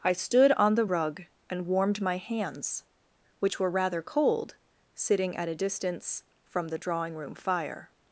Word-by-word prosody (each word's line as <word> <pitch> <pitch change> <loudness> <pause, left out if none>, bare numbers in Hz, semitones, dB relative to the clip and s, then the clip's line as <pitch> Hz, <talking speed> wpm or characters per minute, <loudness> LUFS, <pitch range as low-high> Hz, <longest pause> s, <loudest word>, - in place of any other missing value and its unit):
I 185 - +4
stood 250 +9 +6
on 210 -4 +5
the 230 0 +4
rug 170 -4 -1 0.3
and 180 -1 -4
warmed 195 +3 +2
my 185 -2 +1
hands, 220 +3 -4 0.5
which 195 - 0
were 185 -1 +1
rather 185 -2 0
cold 305 - +1 0.4
sitting 190 -3 +1
at 170 - -3
a 165 - -3
distance 185 0 -3 0.2
from 175 -3 -4
the 160 0 -4
drawing 165 -2 -3
room 150 -3 -9
fire. 180 -5 -3
185 Hz, 165 wpm, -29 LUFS, 170-205 Hz, 0.5 s, stood